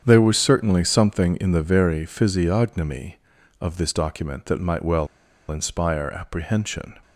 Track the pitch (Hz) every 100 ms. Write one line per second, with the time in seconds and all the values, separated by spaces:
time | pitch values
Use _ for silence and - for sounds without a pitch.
0 | 120 113 110 107 - 135 110 90 85 -
1 | 107 - 87 87 95 85 78 95 90 78
2 | 80 - 110 92 85 101 117 - 78 64
3 | 90 - _ _ _ _ 92 85 82 -
4 | 78 - 78 69 - 85 87 82 82 82
5 | 76 _ _ _ - 76 - - 85 78
6 | 71 - - 87 78 107 104 - - -
7 | _